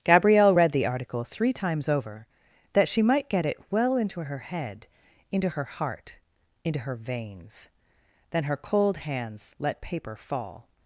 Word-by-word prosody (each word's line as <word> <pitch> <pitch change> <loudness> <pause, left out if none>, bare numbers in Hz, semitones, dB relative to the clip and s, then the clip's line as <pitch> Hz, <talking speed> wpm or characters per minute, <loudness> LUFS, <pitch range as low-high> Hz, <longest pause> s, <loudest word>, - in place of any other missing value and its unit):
Gabrielle 200 +3 +8
read 170 -3 +6
the 140 -2 +1
article 125 -1 -4
three 235 - 0
times 160 - -2
over, 110 -7 -2 0.5
that 200 -1 +6
she 225 - +4
might 270 +5 +3
get 185 -6 +1
it 145 - -1
well 245 +5 +2
into 200 -7 -2
her 140 -3 -7
head, 130 - -8 0.4
into 190 -1 +1
her 155 -5 -3
heart, 135 - -7 0.5
into 160 -4 -2
her 130 +1 -6
veins. 115 -6 -7 0.6
Then 165 -1 0
her 145 0 -2
cold 200 +4 +1
hands 120 -8 -6
let 145 0 -3
paper 160 -11 -8
'fall. - - -8
155 Hz, 160 wpm, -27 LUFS, 125-195 Hz, 0.6 s, Gabrielle